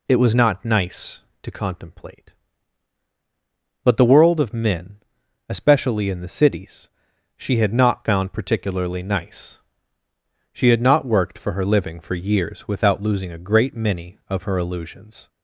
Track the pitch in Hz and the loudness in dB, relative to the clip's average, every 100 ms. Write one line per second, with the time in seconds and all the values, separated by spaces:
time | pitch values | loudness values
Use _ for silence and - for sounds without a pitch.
0 | - 123 123 120 117 101 113 107 90 - | 0 2 2 2 0 -2 -2 -2 -2 -8
1 | - - _ _ - - 101 85 85 - | -12 -14 _ _ -16 -6 -6 -6 -14 -16
2 | - - _ _ _ _ _ _ _ _ | -18 -18 _ _ _ _ _ _ _ _
3 | _ _ _ _ _ _ _ _ 123 117 | _ _ _ _ _ _ _ _ 0 4
4 | 120 143 165 165 127 117 113 87 92 101 | 6 8 6 2 -2 -2 -2 -2 -6 -20
5 | _ _ _ _ - 101 - 143 135 107 | _ _ _ _ -10 -2 2 2 2 -2
6 | 98 90 87 - 147 85 95 - - _ | -2 -4 -8 0 2 0 -14 -20 -20 _
7 | _ _ _ _ - 120 104 117 123 - | _ _ _ _ -2 0 2 4 2 2
8 | - 98 95 - - 107 101 92 90 90 | 0 0 0 -6 -4 -4 -2 -4 -4 -4
9 | 92 98 - - - - _ _ _ _ | -4 -4 -6 -18 -20 -20 _ _ _ _
10 | _ _ _ _ _ - 123 113 123 147 | _ _ _ _ _ 0 2 4 4 2
11 | 131 107 90 - - 95 95 104 90 82 | 2 0 0 -6 -6 -4 0 0 -2 -14
12 | - 90 95 104 85 - - 101 104 95 | -8 -6 0 0 -2 -8 -8 0 0 0
13 | 107 101 92 85 90 110 131 117 110 87 | -2 -2 -4 -10 0 0 0 -2 -4 -4
14 | 85 - _ 95 - 95 87 90 82 - | -8 -20 _ -6 -2 -2 -2 -6 -8 -14
15 | 104 - - _ | -20 -20 -20 _